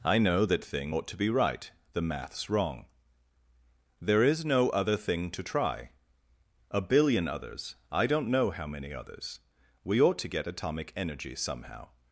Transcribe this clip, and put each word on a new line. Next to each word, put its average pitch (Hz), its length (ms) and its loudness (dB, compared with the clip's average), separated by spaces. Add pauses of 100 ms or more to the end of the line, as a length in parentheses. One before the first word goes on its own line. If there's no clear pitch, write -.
I 92 140 4
know 101 280 4
that 90 180 2
thing 73 320 -4
ought 80 160 -2
to - 80 -12
be 101 120 2
right. 110 420 0 (220)
The 85 100 -2
math's 76 460 -6
wrong." 87 380 -2 (1120)
"There 107 220 4
is 156 220 4
no 131 260 4
other 101 260 2
thing 87 360 -2
to - 100 -8
try?" 67 480 -4 (800)
"A 101 100 0
billion 120 460 4
others. 64 500 -8 (140)
I 92 160 2
don't 143 240 0
know 127 200 2
how 82 160 -8
many 73 280 -8
others. - 460 -12 (420)
We 104 180 2
ought 160 180 6
to - 100 -8
get 80 180 -2
atomic 80 480 -6
energy 73 400 -6
somehow. - 540 -8 (240)